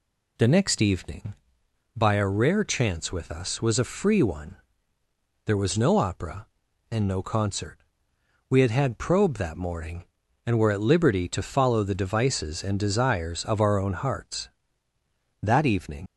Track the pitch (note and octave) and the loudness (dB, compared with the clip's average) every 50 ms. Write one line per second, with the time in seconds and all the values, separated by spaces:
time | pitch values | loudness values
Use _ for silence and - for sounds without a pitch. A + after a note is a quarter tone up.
0 | _ _ _ _ _ _ _ - A#2 A#2 D#3 F#3+ G3 - - - A2 G2+ F#2+ F2 | _ _ _ _ _ _ _ 2 4 6 6 4 4 2 0 2 2 2 2 0
1 | - - - - - G#2 G#2 _ _ _ _ _ _ _ _ _ _ _ _ A2 | -4 -12 -14 -12 -12 -14 -16 _ _ _ _ _ _ _ _ _ _ _ _ 2
2 | A2+ G#2+ G2+ G#2 G2+ F#2+ G2 G#2 A#2 D3+ F#3+ G#3+ G3+ - - - B2+ G#2 F2+ E2 | 2 2 4 2 0 0 0 2 2 2 2 0 -2 -2 -2 0 0 -2 -2 -4
3 | - - - E2+ D2+ - - E2 F#2 - - - A2 A2+ G#2+ A#2+ A#2 - - - | -8 -6 -6 -8 -8 -8 -10 -10 -8 -8 -6 -2 0 0 2 0 -2 -2 -6 -2
4 | - G3 A3 G3+ C3+ G2 D2+ D2 D2 D#2+ F#2 - _ _ _ _ _ _ _ _ | 0 2 4 4 2 2 0 -6 -12 -14 -18 -20 _ _ _ _ _ _ _ _
5 | _ _ _ _ _ _ _ _ _ - G#2+ G2 G2+ F#2 - A2 A2+ D3+ G#3 G#3 | _ _ _ _ _ _ _ _ _ -2 0 0 0 -2 0 0 2 2 4 2
6 | A#2 F#2 F2 _ F#2 E2 D#2+ G2+ - _ _ _ _ _ _ _ _ _ A#2 A2+ | 2 0 -4 _ -10 -10 -10 -12 -14 _ _ _ _ _ _ _ _ _ -4 -2
7 | G#2 G2 F#2 F#2+ F#2+ - - A2 G#2+ G2+ - - - - - _ _ _ _ _ | 0 0 -2 -2 -4 -2 -2 -2 -2 -2 -4 -6 -12 -12 -16 _ _ _ _ _
8 | _ _ _ _ _ _ _ _ _ _ C3 C3 C3 A#2 A2 C3+ C#3+ C3 G#2+ _ | _ _ _ _ _ _ _ _ _ _ 4 4 4 4 2 0 0 0 -2 _
9 | - - E3+ G3 G#3 F3+ B2+ - F2+ D#2+ D#2+ F2 F#2 F2 E2+ E2 E2 E2 E2+ F2 | -2 0 2 2 2 2 0 -4 -6 -6 -6 -6 -6 -6 -6 -6 -8 -8 -10 -12
10 | - _ _ _ _ _ _ _ _ A#2+ A#2+ A2+ A2 G#2+ G#2 G2+ G#2+ A#2 D#3 F3 | -14 _ _ _ _ _ _ _ _ 0 2 4 4 4 4 2 2 2 4 6
11 | E3+ C#3 G2+ F#2 F2 F2 - - G2 - - C#3 C3 B2+ A#2+ A2 G#2 G2 G2 F#2 | 4 4 4 2 -2 -2 -4 -6 -6 -2 0 2 2 2 2 2 0 0 -2 -2
12 | G2 F#2 - G#2+ B2 C#3 - - - D#2 D#2+ - - F#2+ G2 F#2+ G#2 G#2 G2 A2+ | -2 0 0 0 2 0 0 -2 -6 -6 -8 -6 -4 -4 -2 0 0 0 0 0
13 | B2+ C3 A#2 F2 E2 E2 E2+ - - - A2 G2+ G#2+ G#2 G#2 G2 F#2+ G2 F#2 - | 2 0 0 -2 -2 -6 -8 -8 -4 -4 0 2 2 2 2 2 0 -2 -4 -2
14 | - C3+ A#2 - - _ - - - - _ _ _ _ _ _ _ _ _ _ | -2 -4 -4 -4 -8 _ -12 -12 -12 -14 _ _ _ _ _ _ _ _ _ _
15 | _ _ _ _ _ _ _ _ - G2+ A2+ C#3+ D#3 C3+ G2+ F2+ - - D2+ D2 | _ _ _ _ _ _ _ _ 0 2 2 4 4 2 0 0 -2 -6 -12 -12
16 | F2+ - _ | -12 -14 _